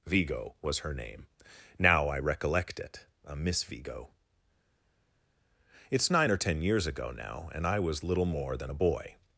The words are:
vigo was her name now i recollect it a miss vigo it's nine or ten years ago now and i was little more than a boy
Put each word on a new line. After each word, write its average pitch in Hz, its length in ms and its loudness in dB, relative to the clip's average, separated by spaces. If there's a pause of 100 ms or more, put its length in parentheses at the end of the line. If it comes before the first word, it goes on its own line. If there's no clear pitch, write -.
vigo 69 560 0
was 73 180 -2
her 76 160 -6
name 57 320 -12 (500)
now 85 300 6
i 71 100 0
recollect 73 640 0
it - 260 -12 (180)
a 73 120 -10
miss 85 280 -2
vigo 58 500 -10 (1800)
it's 131 200 0
nine 156 200 6
or 98 100 4
ten 78 220 0
years 92 280 2
ago 62 240 -6
now 57 420 -10
and 85 140 -2
i 101 100 0
was 80 240 0
little 90 240 2
more 69 300 -2
than 67 160 -6
a 73 100 -8
boy 82 380 2 (220)